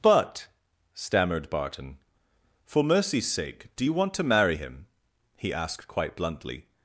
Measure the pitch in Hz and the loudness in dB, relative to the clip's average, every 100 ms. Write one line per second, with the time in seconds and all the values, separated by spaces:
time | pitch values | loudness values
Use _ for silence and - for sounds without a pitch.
0 | 214 185 92 - - _ _ _ _ - | 8 6 4 -10 -18 _ _ _ _ -16
1 | - 101 90 82 69 78 69 - 67 69 | 0 2 2 -2 -4 -6 -4 -8 -14 -16
2 | _ _ _ _ _ _ _ 151 147 185 | _ _ _ _ _ _ _ 0 4 2
3 | 190 131 - - 73 - - - 131 160 | 2 -2 -2 -4 -6 -12 -18 -4 -2 0
4 | 190 190 156 107 95 78 67 64 82 _ | -2 -2 2 4 4 0 -6 -14 -20 _
5 | _ _ _ _ 107 71 80 - - - | _ _ _ _ -6 -4 -6 -10 -8 -4
6 | 78 - 85 73 64 64 _ _ | -4 -4 -6 -6 -10 -12 _ _